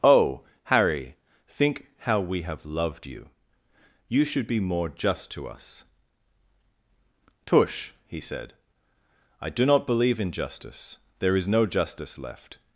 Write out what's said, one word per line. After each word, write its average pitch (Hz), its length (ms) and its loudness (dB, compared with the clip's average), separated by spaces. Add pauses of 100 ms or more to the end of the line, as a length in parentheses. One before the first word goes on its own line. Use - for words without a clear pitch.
Oh! 101 380 6 (240)
Harry, 80 500 2 (320)
think - 400 -2 (120)
how 107 220 0
we 90 220 -4
have 82 220 -8
loved 78 400 -4
you! 65 240 -14 (800)
You 139 180 2
should 131 220 -2
be 117 120 0
more 87 300 -2
just 92 420 -2
to 69 160 -10
us.' - 360 -14 (1600)
'Tush!' - 480 2 (140)
he 80 140 -8
said. 60 320 -10 (880)
'I 78 100 -6
do 117 120 0
not 143 220 4
believe 120 340 2
in 95 120 -2
justice; - 680 -10 (220)
there 95 160 2
is 92 120 2
no 110 200 2
justice 85 500 -4
left. 64 400 -16 (180)